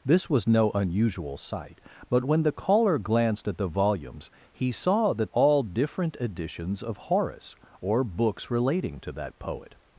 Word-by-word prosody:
This 170 +7 +4
was 130 - +1
no 110 -2 +5
unusual 95 -6 -1
sight, - - -9 0.3
but 125 +1 +3
when 155 +3 +3
the 155 -1 +3
caller 200 0 +3
glanced 115 -3 +1
at 105 -2 -3
the 100 - 0
volumes 100 0 -2 0.2
he 125 -1 -2
saw 205 - +2
that 110 -5 -3
all 145 +9 +5
different 145 - -2
editions 95 -2 -5
of 115 -3 -8
Horace, - - -1 0.3
or 110 +8 +1
books 110 +3 -2
relating 120 - 0
to - - -9
that - - -9
poet. - - -9
115 Hz, 160 wpm, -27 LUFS, 100-145 Hz, 0.3 s, no